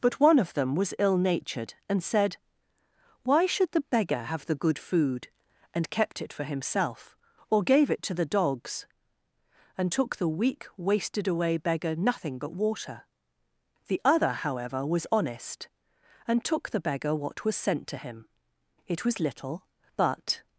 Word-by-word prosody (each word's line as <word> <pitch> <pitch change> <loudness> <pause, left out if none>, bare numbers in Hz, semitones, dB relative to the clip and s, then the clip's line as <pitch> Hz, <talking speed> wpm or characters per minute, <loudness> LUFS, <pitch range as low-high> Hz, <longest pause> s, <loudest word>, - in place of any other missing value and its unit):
But 245 0 +2
one 300 +1 +9
of 185 -8 -1
them 135 -2 0
was 195 +2 0
ill 195 -2 +4
natured 175 -10 -1
and 195 -3 0
said, 205 -1 +2 0.9
"Why 290 +7 +5
should 370 -1 +2
the 325 -4 +1
beggar 215 - +1
have 160 +3 -5
the 160 - +1
good 155 +1 +1
food?" 140 -8 0 0.5
and 165 -1 -1
kept 220 -1 0
it - - -8
for 145 - -5
himself, 140 -2 -2 0.3
or 215 -1 +4
gave 275 +7 +6
it - - 0
to 190 - -2
the 175 -1 0
dogs, 145 -8 -1 0.9
and 180 -2 0
took 265 +3 +1
the 175 - -1
weak, 215 +12 0
wasted 200 +2 0
away 170 -2 +2
beggar 165 0 -1
nothing 165 - -1
but 150 +5 -7
water; 215 +3 -3 0.8
the 365 - -1
other, 310 +4 +5
however, 130 -2 -3
was 170 +1 0
honest, 195 - -1 0.6
and 235 +1 +1
took 315 -1 -1
the 215 -6 -1
beggar 150 0 -1
what 145 -1 -4
was 215 0 +1
sent 180 -8 -1
to 145 - -6
him. 115 -4 -12 0.6
It 175 +4 -3
was 240 -4 +1
little, 150 +3 -4 0.3
but - - +1
175 Hz, 165 wpm, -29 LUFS, 150-215 Hz, 0.9 s, one